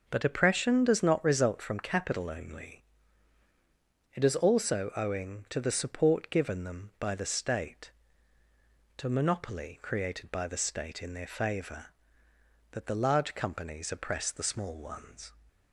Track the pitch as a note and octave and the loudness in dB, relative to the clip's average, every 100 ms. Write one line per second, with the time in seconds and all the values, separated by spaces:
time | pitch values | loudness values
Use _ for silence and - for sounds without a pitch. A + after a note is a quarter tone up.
0 | _ A2 C#3 - F3+ F#3+ - B3+ B3 G#3+ | _ 0 0 4 4 4 2 4 6 6
1 | E3+ D#3+ D#3+ C3+ B2 - - G#2+ - F#3 | 4 4 4 6 4 2 -4 -6 0 -2
2 | - A#2 E2+ D#2+ E2+ D#2+ - - _ _ | 0 -2 -2 -6 -10 -12 -14 -18 _ _
3 | _ _ _ _ _ _ _ _ _ _ | _ _ _ _ _ _ _ _ _ _
4 | _ - C3+ - F3+ A#3 - G#2 G2+ - | _ 2 4 6 6 4 2 0 -2 -2
5 | G#2+ G2 F#2+ G#2 - C#3 B2+ - - - | -2 -2 -4 -10 -6 -2 0 0 -4 4
6 | D#3 D#3+ - E3 D3 F#2 F2+ F2 G2+ _ | 4 4 2 0 0 -2 -4 -8 -12 _
7 | A2 F#2+ F#2+ - - A#2 D#2 - - _ | -4 -2 -2 -2 0 0 -2 -10 -20 _
8 | _ _ _ _ _ _ _ _ _ - | _ _ _ _ _ _ _ _ _ -6
9 | B2+ B2+ D#3 F3 - F2+ D2+ F2 - A2 | 0 2 2 0 -4 -8 -10 -12 -4 -2
10 | F#2 F2+ F2+ F#2 F2+ F2 - - D#2 - | -2 -6 -6 -6 -4 -2 -4 -4 -10 -10
11 | F2 F2+ F2 - A2 G2+ E2 D2+ - _ | -10 -10 -10 -2 -2 -2 -6 -12 -16 _
12 | _ _ _ _ _ _ _ - - G#2+ | _ _ _ _ _ _ _ -10 -4 0
13 | B2+ D3 D3 - G2+ E2+ E2+ D#2 E2 - | 4 4 2 -4 -4 -4 -8 -8 -8 -8
14 | - D#2 - - - - G2 D#2 D2 D2 | -4 -4 -4 -4 -4 -4 -6 -8 -10 -12
15 | - - - - - _ _ | -14 -16 -18 -18 -20 _ _